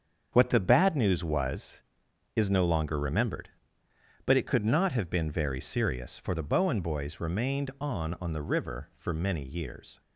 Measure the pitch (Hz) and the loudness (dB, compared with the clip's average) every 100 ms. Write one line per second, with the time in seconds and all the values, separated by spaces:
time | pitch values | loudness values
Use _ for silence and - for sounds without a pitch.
0 | _ _ _ 120 123 120 90 127 190 156 | _ _ _ 4 4 2 6 6 6 4
1 | 104 87 82 76 65 87 - - _ _ | 2 2 2 0 0 -4 -8 -12 _ _
2 | _ _ _ - 101 95 87 80 76 76 | _ _ _ 0 2 4 4 2 2 0
3 | 71 87 120 - - _ _ _ _ _ | 0 0 0 -4 -10 _ _ _ _ _
4 | _ _ - 135 - 127 104 147 190 123 | _ _ 2 2 2 0 2 0 0 -2
5 | 87 90 80 78 73 65 - 120 104 64 | -2 -2 -2 -2 -2 -2 -4 -2 -2 -2
6 | 64 - - 82 76 147 190 117 85 73 | -6 -8 -4 -4 0 0 0 -2 -2 -4
7 | 73 - 82 92 127 139 139 - 147 101 | -4 -4 -4 -2 -2 -2 -6 -6 -6 -2
8 | 80 90 85 78 76 156 87 60 - _ | -4 -4 -4 -4 -2 -4 -2 -8 -10 _
9 | - 80 95 85 67 85 69 - - - | -4 -2 -2 -2 -4 -6 -6 -8 -14 -16
10 | _ | _